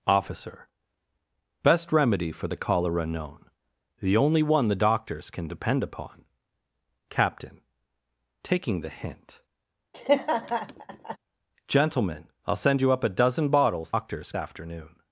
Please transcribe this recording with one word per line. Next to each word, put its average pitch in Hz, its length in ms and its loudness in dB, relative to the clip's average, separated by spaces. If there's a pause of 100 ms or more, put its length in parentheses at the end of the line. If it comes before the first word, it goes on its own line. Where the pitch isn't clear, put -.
Officer: 98 600 0 (920)
"Best 165 320 2
remedy 104 380 2
for - 160 -6
the 87 100 -4
cholera 87 480 0
known. 78 460 -8 (500)
The 98 160 2
only 151 240 4
one 151 260 2
the 104 200 2
doctors 110 420 -2
can 85 180 -8
depend 120 360 -2
upon." - 420 -12 (840)
Captain - 520 -2 (800)
(taking 123 400 -2
the 78 80 -8
hint): - 520 -12 (2250)
"Gentlemen, 120 600 0 (160)
I'll 92 100 0
send 139 240 2
you 131 140 4
up 127 100 0
a 95 120 -2
dozen 127 340 2
bottles 120 440 2
doctors - 460 -4
afternoon." 82 680 -10 (100)